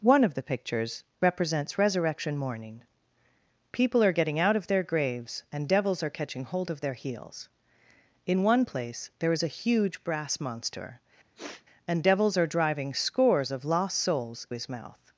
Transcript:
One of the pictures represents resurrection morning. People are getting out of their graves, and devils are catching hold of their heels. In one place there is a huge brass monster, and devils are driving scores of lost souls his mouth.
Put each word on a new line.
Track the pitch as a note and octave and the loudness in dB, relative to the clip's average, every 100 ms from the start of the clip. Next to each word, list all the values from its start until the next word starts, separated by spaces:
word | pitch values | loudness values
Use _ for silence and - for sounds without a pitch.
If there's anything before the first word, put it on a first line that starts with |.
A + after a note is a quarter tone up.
One | G#3+ C#4 | 6 6
of | A3 | 6
the | C#3 | 2
pictures | - B2+ - A#2 A2+ - _ _ | -4 -4 -2 -2 -2 -6 _ _
represents | F3+ - E3 D#3 D3 - | 0 2 -2 -2 -2 2
resurrection | G#3 F#3 E3 D3 D#3 | 2 2 0 -2 -4
morning. | D3 C3+ A2+ A2 A2+ _ _ _ _ _ _ _ _ _ | -4 -4 -6 -10 -16 _ _ _ _ _ _ _ _ _
People | - B3 B3 | 0 2 4
are | G#3 | 4
getting | E3 D#3 D3+ | 4 2 2
out | F#3 | 2
of | G#3+ | 2
their | F3 F#3+ | 2 0
graves, | E3+ E3 C#3 B2 A#2 - _ | 2 0 0 -2 -10 -14 _
and | D3 C#3+ | -6 2
devils | G3 G3+ F3+ | 2 2 -2
are | D3+ | -4
catching | - D3 B2+ | -4 -6 -6
hold | C3 F#3 F3 | -6 -6 -4
of | D3 | -4
their | C#3+ | -6
heels. | B2 C#3 A#2 - - - _ _ _ _ _ _ _ | -4 -6 -8 -12 -16 -18 _ _ _ _ _ _ _
In | - F#3 | -2 2
one | G3+ B3 | 4 4
place | B3 C3 A#2+ A#2 - _ | 2 -2 -6 -10 -14 _
there | E3 | 0
is | E3 | 0
a | D#3+ - | -2 -4
huge | A#3 A#3 G3 - | 0 2 2 -2
brass | - D#3 D3 - | -6 -6 -4 -6
monster, | C3+ A#2 - - F#2+ B2 _ _ _ - - - _ _ - | -4 -6 -8 -8 -12 -14 _ _ _ -16 -14 -14 _ _ -4
and | E3+ | 2
devils | F3+ F#3+ G#3+ F#3 | 4 4 2 2
are | E3 | 2
driving | E3 D#3 D3 C#3 | 2 0 0 -4
scores | C3+ - - C4 D#3+ B2+ | -4 -4 4 4 4 2
of | C3 | -4
lost | C#3 E3 F#3+ - | 0 0 0 -2
souls | - D3+ A#2 A#2 - | 0 0 -2 -10 -10
his | A#2+ - | -10 -8
mouth. | A#2+ - - _ | -10 -10 -18 _